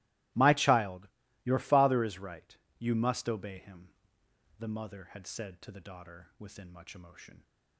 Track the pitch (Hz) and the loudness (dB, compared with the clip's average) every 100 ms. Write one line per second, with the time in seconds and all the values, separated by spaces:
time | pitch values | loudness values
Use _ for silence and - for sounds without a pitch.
0 | _ _ _ 113 139 147 - 120 101 92 | _ _ _ 6 6 6 6 4 4 -10
1 | 92 _ _ _ 123 131 - 139 139 127 | -16 _ _ _ 0 0 6 6 6 4
2 | 110 95 95 82 _ - _ _ 117 113 | 0 -6 -12 -14 _ -20 _ _ -2 2
3 | 120 120 - 107 101 95 - 90 87 _ | 0 -2 -4 -4 -6 -12 -16 -20 -20 _
4 | _ _ _ _ _ _ 113 107 107 98 | _ _ _ _ _ _ -6 -6 -8 -12
5 | 87 101 92 - 101 90 - 95 92 90 | -14 -14 -12 -8 -10 -10 -16 -14 -14 -14
6 | 85 85 - _ 104 - 90 87 82 92 | -14 -18 -20 _ -16 -14 -16 -16 -16 -16
7 | 87 87 - - _ _ _ | -18 -20 -20 -20 _ _ _